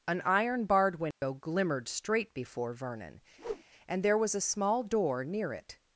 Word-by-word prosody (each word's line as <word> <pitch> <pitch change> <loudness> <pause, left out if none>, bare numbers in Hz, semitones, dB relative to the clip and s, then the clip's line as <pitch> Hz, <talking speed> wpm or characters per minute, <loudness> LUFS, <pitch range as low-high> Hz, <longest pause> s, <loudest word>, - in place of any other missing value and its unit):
An 175 +1 0
iron 225 +6 +3
barred 195 -3 +4
window 150 -4 -3
glimmered 150 -3 -2
straight 220 - -1
before 120 -2 -6
Vernon, 120 -2 -10 0.7
and 185 +2 -2
there 210 +1 +5
was 215 -2 +2
a 200 - -1
small 210 +6 +2
door 195 - 0
near 205 +8 -4
it. - - -12
190 Hz, 160 wpm, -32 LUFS, 135-210 Hz, 0.7 s, there